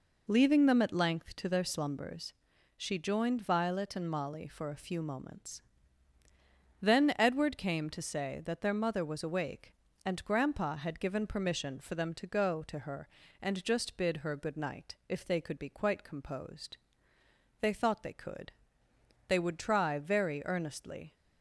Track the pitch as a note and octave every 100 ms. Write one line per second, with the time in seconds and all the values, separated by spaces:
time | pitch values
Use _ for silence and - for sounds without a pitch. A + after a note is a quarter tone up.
0 | _ _ - A3 C4+ D4 C#4 B3 G#3+ F3
1 | E3+ E3 - - F#3 F3+ F3+ - D3 C#3
2 | - E3 - _ _ _ _ _ - F#3+
3 | G3 G#3 A#3 B3 G3 F3 F3 F#3 G3+ G3
4 | E3+ D#3 C#3+ D#3 D3 - D3+ C#3+ - E3+
5 | D#3 C3+ - - - - _ _ _ _
6 | _ _ _ _ _ _ _ _ F#3+ B3
7 | D4 - A#3 C4 D4 - G3 E3 D#3 -
8 | - D3+ C#3 C#3 D#3+ E3+ G#3 G#3 A3+ G#3
9 | D#3 D#3 E3 F3+ D3+ - - _ _ _
10 | G3 F3+ - G#3+ D4 C#4 D#3 D3+ D#3+ D#3+
11 | F#3+ G#3+ G#3 G#3 F#3+ E3 C#3+ C3+ - E3
12 | E3 E3 F#3 G#3 G3 D#3+ D#3 D3+ B2+ C#3
13 | D#3 - - _ G3 F#3+ G3 A#3 - -
14 | F3 D#3+ D#3 D3 D#3 D3 D3 - - -
15 | _ F3+ - F3 - D3+ C#3+ - G#3 G3+
16 | - D3 - C3+ - - - - _ _
17 | _ _ _ _ _ _ G#3+ G3+ A#3 G#3
18 | - - - - - _ _ _ _ _
19 | _ _ - F#3 F3 E3 - G#3+ E3 D3
20 | D3+ G#3 F#3 C#3+ - F3+ D#3 - - -
21 | D#3+ _ _ _